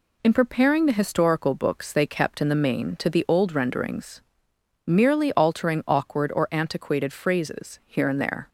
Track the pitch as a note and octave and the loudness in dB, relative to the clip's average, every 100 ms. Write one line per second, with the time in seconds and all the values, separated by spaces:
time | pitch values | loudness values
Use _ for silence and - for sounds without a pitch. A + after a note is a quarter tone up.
0 | _ _ A3+ A3+ B3 - C4+ D#4 D#4+ G#3 | _ _ 2 4 2 2 2 4 2 0
1 | G3+ - E3 D#3+ C#3+ C3+ - - - - | -2 2 2 2 0 0 -2 -4 -4 -2
2 | D3 - D3 - D3 D3 C#3+ A#2+ - F3 | -2 0 -2 0 0 0 0 -2 -4 -4
3 | F3+ E3 - E3+ G3 D3+ B2 - - - | 0 0 2 0 0 0 -2 -4 -6 -8
4 | - - _ _ _ _ _ _ - F3 | -12 -20 _ _ _ _ _ _ 0 4
5 | B3 D4+ D4 - D#3 - E3+ D#3+ - C#3+ | 4 2 0 2 2 2 -4 -4 0 0
6 | - D3 D3 - D#3 D#3+ D#3+ E3 - C#3+ | 0 -4 -2 -2 -2 -2 -4 -8 -2 -2
7 | C#3 - F#3 F3+ D3 - - - _ - | -2 -4 -2 -2 -4 -10 -14 -20 _ -2
8 | C#3 C#3 - - - | -2 -2 -4 -6 -10